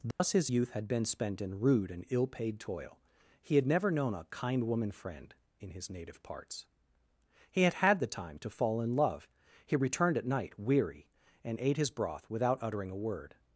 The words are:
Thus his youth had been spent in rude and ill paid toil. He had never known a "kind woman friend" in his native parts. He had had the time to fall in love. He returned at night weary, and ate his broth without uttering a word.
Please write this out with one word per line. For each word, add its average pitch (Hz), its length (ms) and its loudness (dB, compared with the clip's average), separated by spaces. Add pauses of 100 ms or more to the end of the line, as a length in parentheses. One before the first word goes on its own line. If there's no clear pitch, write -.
Thus 123 280 -2
his 180 180 2
youth 120 240 2
had 107 160 -4
been 117 180 0
spent 104 360 -4
in 98 200 -4
rude 110 300 4
and 87 180 -10
ill 127 180 0
paid 113 340 -6
toil. 85 400 -8 (400)
He 147 160 2
had 131 100 6
never 180 240 2
known 139 240 0
a 82 100 -8
"kind 123 420 -2
woman 113 240 0
friend" 78 440 -12 (240)
in 95 120 -12
his 90 200 -10
native 87 320 -12
parts. - 440 -12 (840)
He 185 120 2
had 175 120 4
had 190 240 6
the 131 80 0
time 82 340 -8
to 110 100 -6
fall 113 300 0
in 117 140 -2
love. 117 340 0 (360)
He - 100 0
returned 139 420 2
at 113 100 -2
night 127 340 -4
weary, 101 500 2 (340)
and 113 160 -4
ate 139 180 0
his 151 140 0
broth 85 380 -4
without 123 320 0
uttering 101 300 -4
a 95 40 -8
word. 101 420 -6 (180)